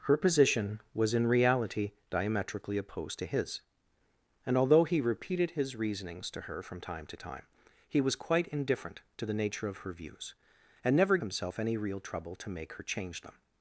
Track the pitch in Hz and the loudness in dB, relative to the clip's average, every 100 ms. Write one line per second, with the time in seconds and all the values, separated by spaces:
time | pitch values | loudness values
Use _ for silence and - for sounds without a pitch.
0 | - 139 185 160 135 120 101 107 _ 113 | 2 4 4 6 6 4 -2 -6 _ 0
1 | 110 117 117 120 123 127 107 110 101 _ | 2 4 4 6 6 4 0 -2 -4 _
2 | _ 90 101 107 95 101 - 101 98 - | _ -2 0 -2 -2 -6 -4 -4 -4 -8
3 | 78 - 92 135 92 - _ _ _ _ | -8 -8 -2 -2 -2 -8 _ _ _ _
4 | _ _ _ _ - 127 131 156 165 165 | _ _ _ _ 0 2 8 8 8 2
5 | 117 110 - 180 175 156 135 123 110 101 | 2 -2 -2 -2 0 0 -4 -2 -2 -2
6 | 92 87 - - 85 80 - 90 - 80 | -6 -8 -8 -10 -8 -8 -8 -10 -8 -8
7 | 76 - 82 67 - _ - _ _ 147 | -10 -12 -10 -12 -14 _ -20 _ _ 2
8 | 135 - - 165 170 147 135 127 - - | 2 -2 0 0 0 -4 0 -2 -2 -14
9 | _ - 107 107 104 - 107 95 95 85 | _ -8 -4 0 -2 -2 -6 -6 -10 -10
10 | 78 - - - _ _ _ _ 123 143 | -14 -12 -16 -16 _ _ _ _ 2 4
11 | 190 190 110 - 90 101 110 113 104 95 | 4 2 0 -4 -6 -2 -2 -2 -2 -4
12 | - 87 85 90 - 85 80 - - - | -6 -8 -8 -10 -8 -8 -8 -10 -8 -6
13 | 92 82 - - _ _ | -6 -10 -14 -20 _ _